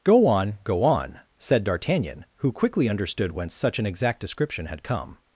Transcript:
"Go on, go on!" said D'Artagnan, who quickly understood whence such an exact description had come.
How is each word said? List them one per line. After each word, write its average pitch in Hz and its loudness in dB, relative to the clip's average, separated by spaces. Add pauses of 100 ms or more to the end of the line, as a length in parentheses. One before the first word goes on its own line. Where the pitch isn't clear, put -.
"Go 226 8
on, 104 2
go 92 0
on!" 113 0 (180)
said 117 2
D'Artagnan, 98 -2 (120)
who 135 0
quickly 190 0
understood 98 -2
whence 87 -6
such - 0
an 110 -2
exact 104 -2
description - -6
had 76 -10
come. 76 -8 (160)